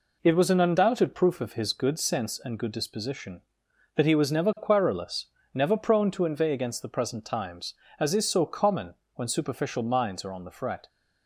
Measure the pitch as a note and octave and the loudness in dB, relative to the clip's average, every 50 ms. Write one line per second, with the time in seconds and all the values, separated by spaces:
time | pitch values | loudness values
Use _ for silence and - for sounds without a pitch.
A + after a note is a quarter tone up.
0 | _ _ _ _ _ E3+ D#3+ F3 F3+ F3 F#3 F3+ F3 F3 E3+ F3 F3+ A3 B3 - | _ _ _ _ _ 4 4 4 4 4 4 4 4 4 4 4 4 2 4 2
1 | G3+ - - - F#3 F3+ - - A#2+ G#2 - A#2+ A2 G2 - - B2+ C3 D#3+ - | 0 0 2 2 2 2 2 0 -8 -8 -4 -4 -4 -4 -2 0 0 0 0 0
2 | - - F3+ C#3+ A2 G#2 - - - C3 A#2 G#2+ B2 A2 G#2 A2+ - - - A2+ | -4 -2 -2 -2 -2 -4 -6 -10 -8 -8 -6 -4 -4 -4 -4 -6 -8 -6 -8 -8
3 | G#2 B2+ C#3+ - - - F2+ E2+ _ _ _ _ _ _ _ _ _ _ _ - | -6 -6 -8 -8 -10 -14 -14 -14 _ _ _ _ _ _ _ _ _ _ _ 2
4 | C#3+ D#3 D#3+ D3+ D3 C3 D3+ D#3 E3+ G#3+ G#3 - - - G#3 G3+ F#3 C#3+ G2+ F2 | 4 4 6 4 4 2 2 0 2 0 0 -2 2 2 4 4 4 2 0 -2
5 | F2 - - - - _ _ _ _ _ _ B2+ C3+ E3 A3 G#3+ - - A3 G#3+ | -6 -6 -10 -12 -12 _ _ _ _ _ _ -2 2 2 2 0 4 2 4 4
6 | G#3 G3+ - - F3 D#3+ D3+ C#3 D#3+ D#3+ C#3+ B2 B2+ A#2+ A2+ - - G#2+ - - | 4 0 0 0 -2 -2 2 0 0 0 0 -2 -2 -4 -4 -8 -10 -6 -4 -4
7 | A#2+ - - A2 - - - A#2 G2 F2+ F2 F2 - - - _ _ - - _ | -4 -2 -4 -10 -6 -4 -4 -4 -4 -6 -10 -12 -14 -14 -14 _ _ -20 -6 _
8 | D#3 C#3+ F3 A3 G#3 - - F#3+ D#3 - - - - G#3 F#3+ C3+ F#2 F2 - _ | -2 0 0 0 0 0 2 0 0 0 0 2 2 2 2 0 -6 -8 -14 _
9 | _ _ _ - B2 B2 - - D3+ - B2+ - D3 C3 - C3 A2+ A#2 B2+ C3 | _ _ _ -6 -6 -2 -2 -4 -4 -4 -4 -4 -6 -4 -2 -4 -2 0 0 0
10 | A#2+ G#2 F#2 F2 - F#2+ F#2+ F#2 F2+ F#2 - - C3 A#2+ F#2 - - _ _ _ | 0 -2 -4 -8 -8 -10 -10 -10 -12 -14 -12 -8 -6 -6 -6 -8 -12 _ _ _
11 | _ _ _ _ _ | _ _ _ _ _